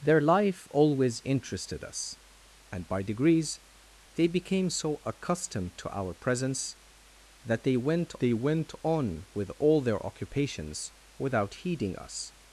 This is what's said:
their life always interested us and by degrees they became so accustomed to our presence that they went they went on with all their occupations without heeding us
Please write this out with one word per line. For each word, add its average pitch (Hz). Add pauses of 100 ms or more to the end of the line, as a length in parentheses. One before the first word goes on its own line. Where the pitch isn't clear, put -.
their 151
life 180
always 135
interested -
us - (540)
and 90
by 98
degrees 151 (520)
they 165
became 185
so -
accustomed -
to -
our 95
presence 131 (680)
that 113
they 131
went 156
they 123
went 147
on 123
with 98
all 151
their 117
occupations 98 (240)
without 127
heeding 131
us - (200)